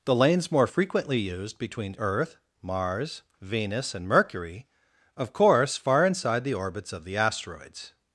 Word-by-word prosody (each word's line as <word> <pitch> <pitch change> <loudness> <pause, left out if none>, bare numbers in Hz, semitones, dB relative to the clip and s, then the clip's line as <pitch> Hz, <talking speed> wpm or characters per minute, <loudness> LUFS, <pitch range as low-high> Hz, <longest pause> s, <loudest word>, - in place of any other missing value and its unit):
The 130 - +3
lanes 165 +8 +4
more 135 -6 +5
frequently 175 - 0
used, 100 +2 -6
between 110 -4 -8
Earth, - - -2 0.3
Mars, 95 - -4 0.2
Venus 110 +6 -4
and 90 -1 -9
Mercury, 90 +10 +1 0.5
of - - -6
course 145 - +5
far 135 +5 +4
inside 130 -11 +1
the 135 -1 -2
orbits 95 0 -7
of 90 -4 -11
the 95 +3 -8
asteroids. 110 -8 -3
115 Hz, 145 wpm, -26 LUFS, 95-140 Hz, 0.5 s, more